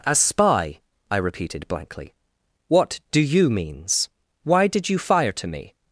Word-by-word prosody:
"A 145 - +1
spy!" 145 - +3 0.3
I 100 - -1
repeated 90 -2 -6
blankly. - - -10 0.5
"What - - +2
do 150 - +4
you 160 +2 +3
means? 85 - -1 0.4
Why 185 +5 +4
did 200 -2 -3
you 190 - +1
fire 175 - +1
to 95 -1 -8
me? 75 -5 -12
145 Hz, 150 wpm, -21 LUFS, -, 0.5 s, do